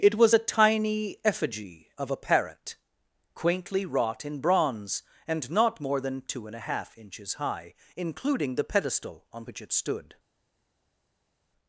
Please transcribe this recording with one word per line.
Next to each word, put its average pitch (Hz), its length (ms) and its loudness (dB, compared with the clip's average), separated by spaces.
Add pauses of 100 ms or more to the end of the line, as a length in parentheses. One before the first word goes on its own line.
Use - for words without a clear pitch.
It 202 140 8
was 226 180 8
a 233 60 8
tiny 214 880 2
effigy 104 720 -2
of 135 120 -6
a 135 60 0
parrot, 107 600 0 (580)
quaintly 185 500 -2
wrought 123 400 -2
in 147 160 -6
bronze 139 600 0 (260)
and 156 240 -4
not 220 300 2
more 139 180 0
than 131 220 -4
two 107 260 -8
and 107 80 -10
a 110 100 -12
half 117 320 -6
inches 104 360 -12
high 95 400 -6 (240)
including 170 580 -2
the 139 80 0
pedestal 127 720 -4
on 117 100 -10
which 113 180 -12
it 107 120 -10
stood. 92 420 -4 (1600)